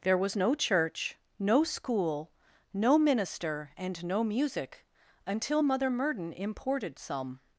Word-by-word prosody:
There 185 0 +5
was 195 +2 0
no 210 +7 +3
church, 180 - +1 0.2
no 215 +9 +5
school, 170 - -2 0.4
no 235 +9 +5
minister, 175 - +1
and 185 -2 -6
no 190 +6 0
music, 245 +6 -2 0.4
until 225 +10 0
Mother 265 -2 +2
Murden 245 - -1
imported 210 - -4
some. 130 -1 -7
200 Hz, 125 wpm, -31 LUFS, 170-265 Hz, 0.4 s, There